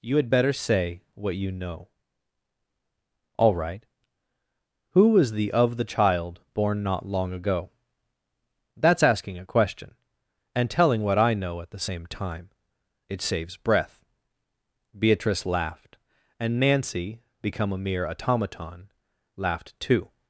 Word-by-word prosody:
'You 125 Hz, +5 st, -2 dB
had 140 Hz, -5 st, +2 dB
better 130 Hz, +2 st, +4 dB
say 95 Hz, -9 st, -1 dB
what 100 Hz, -3 st, -4 dB
you 95 Hz, 0 st, -4 dB
know.' 90 Hz, -3 st, -9 dB, 1.5 s
'All 115 Hz, -2 st, +6 dB
right. 85 Hz, +5 st, -6 dB, 1.1 s
Who 195 Hz, +5 st, +8 dB
was 175 Hz, -, +5 dB
the 105 Hz, -1 st, -2 dB
of 120 Hz, 0 st, +3 dB
the 120 Hz, 0 st, -2 dB
child 90 Hz, -4 st, +1 dB
born 105 Hz, -1 st, -1 dB
not 95 Hz, -2 st, -2 dB
long 95 Hz, -2 st, -3 dB
ago?' 90 Hz, -1 st, -3 dB, 1.1 s
'That's 165 Hz, 0 st, +5 dB
asking 105 Hz, -9 st, +3 dB
a 90 Hz, -, -13 dB
question.' -, -, 0 dB, 0.6 s
'And 120 Hz, -1 st, 0 dB
telling 150 Hz, -11 st, +4 dB
what 100 Hz, -1 st, +1 dB
I 115 Hz, +1 st, +5 dB
know 90 Hz, -4 st, -5 dB
at 85 Hz, -, -17 dB
the 100 Hz, -5 st, -5 dB
same 85 Hz, -2 st, -5 dB
time. 90 Hz, -1 st, -9 dB, 0.6 s
It -, -, -8 dB
saves 85 Hz, +3 st, -3 dB
breath.' -, -, 0 dB, 0.9 s
Beatrice 110 Hz, -3 st, +2 dB
laughed; 90 Hz, -3 st, -4 dB, 0.4 s
and 115 Hz, +2 st, -1 dB
Nancy, 120 Hz, -6 st, +1 dB, 0.2 s
become 105 Hz, -1 st, -2 dB
a 95 Hz, -, -4 dB
mere 95 Hz, -2 st, -3 dB
automaton, 95 Hz, -6 st, -4 dB, 0.5 s
laughed -, -, -4 dB
too. -, -, +1 dB
100 Hz, 135 wpm, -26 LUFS, 90-115 Hz, 1.5 s, Who